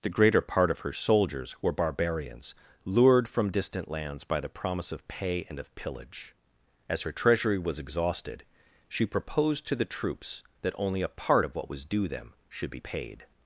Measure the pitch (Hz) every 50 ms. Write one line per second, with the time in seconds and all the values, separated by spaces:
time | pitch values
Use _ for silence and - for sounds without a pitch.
0 | - 95 90 110 107 110 92 90 - - - 92 92 85 73 - - 78 - -
1 | - - 107 107 101 85 71 67 65 - - - - 90 78 - 85 80 71 -
2 | 85 85 82 80 73 62 58 58 - - - - - - _ _ _ 95 95 117
3 | 127 131 127 127 120 - - 120 107 98 92 101 90 - - 95 - - 76 78
4 | 76 73 71 73 - _ 80 76 69 - _ - - 92 90 90 85 - 82 73
5 | _ - - - 95 90 90 90 - - 73 69 69 - _ - - 80 67 60
6 | 60 64 - - - - _ _ _ _ _ _ _ _ _ _ _ - 85 -
7 | - 80 - - - 117 117 113 - 113 101 95 87 85 73 73 71 67 76 85
8 | 85 87 85 - - 62 60 78 - _ _ _ _ _ _ _ _ _ - -
9 | 117 101 - - - - - 151 151 156 151 - _ - 139 117 110 - - -
10 | - 90 65 - - - - - _ _ _ _ - 92 - - 101 95 95 95
11 | 90 - _ - - - 147 120 - 73 - 78 67 69 71 69 73 - 104 104
12 | 101 80 65 64 73 62 _ _ _ _ - - - 69 62 64 - - - 80
13 | 64 57 52 53 - _ _ _ _